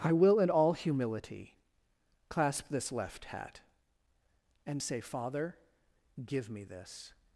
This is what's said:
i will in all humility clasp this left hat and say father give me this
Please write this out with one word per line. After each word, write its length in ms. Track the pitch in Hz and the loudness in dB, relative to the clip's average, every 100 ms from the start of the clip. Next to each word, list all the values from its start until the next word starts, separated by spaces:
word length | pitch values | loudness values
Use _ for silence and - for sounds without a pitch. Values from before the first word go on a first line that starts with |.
i 100 | 160 | 4
will 260 | 165 190 214 | 6 8 6
in 100 | 180 | 6
all 240 | 165 156 | 6 4
humility 840 | 170 170 139 120 110 - 101 98 _ _ _ _ _ _ _ _ | 2 0 0 0 -4 -8 -14 -16 _ _ _ _ _ _ _ _
clasp 400 | - 147 139 - | 0 0 0 -4
this 240 | 143 - | -4 -2
left 320 | 120 92 - | -6 -6 -10
hat 360 | - 98 - - _ _ _ _ _ _ _ _ _ _ | -12 -10 -12 -16 _ _ _ _ _ _ _ _ _ _
and 180 | - 143 | -6 -6
say 200 | - 123 | -4 -6
father 560 | - 135 120 143 165 - _ _ _ _ _ - | -6 -6 -4 -4 -4 -8 _ _ _ _ _ -14
give 260 | 120 139 117 | -4 -4 -4
me 140 | 107 | -10
this 500 | 95 92 92 - - _ _ | -10 -14 -14 -16 -18 _ _